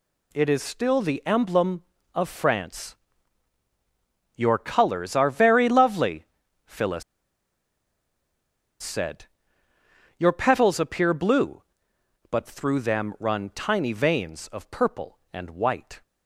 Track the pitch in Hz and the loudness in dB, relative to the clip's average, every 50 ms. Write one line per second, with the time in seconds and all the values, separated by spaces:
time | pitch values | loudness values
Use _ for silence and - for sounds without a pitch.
0 | _ _ _ _ _ _ _ 143 151 147 143 135 - - - - 240 254 262 269 | _ _ _ _ _ _ _ 0 2 2 2 0 -2 -8 -8 -4 0 0 0 0
1 | 214 156 139 127 _ 160 202 240 247 185 175 180 175 185 185 170 _ _ _ _ | 0 -2 -4 -4 _ 0 0 0 0 2 2 2 2 2 -2 -6 _ _ _ _
2 | _ _ _ 175 180 - - - - 147 117 101 87 80 - - - - - _ | _ _ _ -4 -4 -4 -6 0 2 2 2 2 -4 -8 -12 -14 -16 -16 -18 _
3 | _ _ _ _ _ _ _ _ _ _ _ _ _ _ _ _ _ _ _ _ | _ _ _ _ _ _ _ _ _ _ _ _ _ _ _ _ _ _ _ _
4 | _ _ _ _ _ _ _ - 117 117 113 104 _ - - - 233 156 98 87 | _ _ _ _ _ _ _ -2 0 2 2 0 _ -2 2 2 2 4 2 -4
5 | 87 90 - 139 135 143 123 - 226 226 226 247 247 233 240 262 262 254 208 175 | -6 -2 0 2 2 2 2 4 4 6 6 4 4 4 6 4 4 4 2 -2
6 | 131 98 80 78 _ _ _ _ _ _ _ _ _ _ - - 110 98 90 82 | -2 -2 -2 -8 _ _ _ _ _ _ _ _ _ _ -6 -4 -4 -2 -2 -6
7 | - _ _ _ _ _ _ _ _ _ _ _ _ _ _ _ _ _ _ _ | -10 _ _ _ _ _ _ _ _ _ _ _ _ _ _ _ _ _ _ _
8 | _ _ _ _ _ _ _ _ _ _ _ _ _ _ _ _ - - - 110 | _ _ _ _ _ _ _ _ _ _ _ _ _ _ _ _ -14 -8 -6 -6
9 | 90 78 71 _ - _ _ _ _ _ _ _ _ _ _ _ _ _ _ _ | -6 -6 -8 _ -20 _ _ _ _ _ _ _ _ _ _ _ _ _ _ _
10 | _ _ _ _ 165 175 175 - - 254 262 254 247 202 175 - 160 - - - | _ _ _ _ 0 2 2 2 2 2 4 6 4 2 4 0 -4 -4 -2 -2
11 | 180 170 170 143 175 202 262 285 - 76 71 - _ _ _ _ _ _ _ _ | 0 0 0 0 0 0 2 2 0 -2 -6 -20 _ _ _ _ _ _ _ _
12 | _ _ _ _ _ _ - 113 - - - - - 139 139 139 117 117 110 110 | _ _ _ _ _ _ -4 -4 -4 -6 -14 -6 -2 -2 -2 0 0 0 -2 0
13 | 104 104 101 _ 107 110 107 104 98 98 _ - - - 214 202 147 120 110 104 | -2 -6 -8 _ -2 -2 -2 -2 -4 -8 _ -6 -2 -2 0 0 0 -4 -2 0
14 | 139 156 170 127 92 80 80 - - - - 101 - _ - - 254 - _ - | 0 0 0 0 -4 -8 -12 -16 -16 -14 -14 -14 -14 _ -2 -2 -2 -2 _ -6
15 | 82 - _ _ _ _ - 92 90 82 82 85 104 127 120 82 _ _ - - | -12 -12 _ _ _ _ -12 -12 -12 -12 -6 -2 -2 -2 -2 -4 _ _ -20 -20
16 | _ _ _ _ _ | _ _ _ _ _